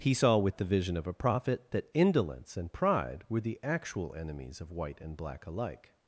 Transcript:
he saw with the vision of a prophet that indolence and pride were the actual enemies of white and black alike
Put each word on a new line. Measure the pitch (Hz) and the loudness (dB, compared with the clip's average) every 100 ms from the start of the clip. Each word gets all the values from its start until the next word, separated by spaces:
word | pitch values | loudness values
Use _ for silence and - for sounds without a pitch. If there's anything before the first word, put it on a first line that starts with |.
he | 139 | 2
saw | 127 127 110 | 4 6 6
with | 98 - | 4 0
the | |
vision | 92 98 92 | 2 2 2
of | 85 80 | -2 -4
a | |
prophet | 90 127 113 - 123 _ | -2 0 2 0 -4 _
that | 104 - | -4 -2
indolence | 151 190 156 85 64 - | 4 4 4 0 -6 -10
and | - 85 | -8 -8
pride | - 190 160 64 71 - | -2 0 2 -2 -8 -4
were | 113 | -2
the | 113 - | -2 -6
actual | 135 170 - - 82 | -4 -6 -4 -6 -6
enemies | 78 80 73 65 - | -6 -8 -8 -10 -12
of | 80 | -10
white | 85 76 71 | -6 -6 -8
and | 80 78 | -12 -8
black | 80 69 | -8 -8
alike | - 85 117 65 _ _ | -10 -8 -8 -10 _ _